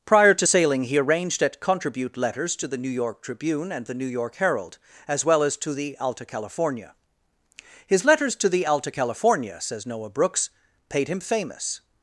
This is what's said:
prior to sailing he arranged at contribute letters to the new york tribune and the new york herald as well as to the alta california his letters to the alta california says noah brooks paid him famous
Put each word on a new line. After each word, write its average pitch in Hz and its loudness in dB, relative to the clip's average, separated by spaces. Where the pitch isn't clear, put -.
prior 208 8
to 185 2
sailing 147 4
he 135 0
arranged 160 2
at - -2
contribute 127 -2
letters 123 -2
to 165 -6
the 131 -6
new 127 -6
york 120 -4
tribune 151 -4
and 135 -8
the 123 -8
new 131 -6
york 120 -6
herald 123 -2
as 143 -2
well 156 4
as 143 0
to 151 -6
the 139 -8
alta 127 -4
california 113 -6
his 190 0
letters 294 4
to 196 0
the 180 0
alta 147 0
california 120 0
says 110 -8
noah 110 -8
brooks 147 0
paid 143 -2
him 185 -4
famous - -6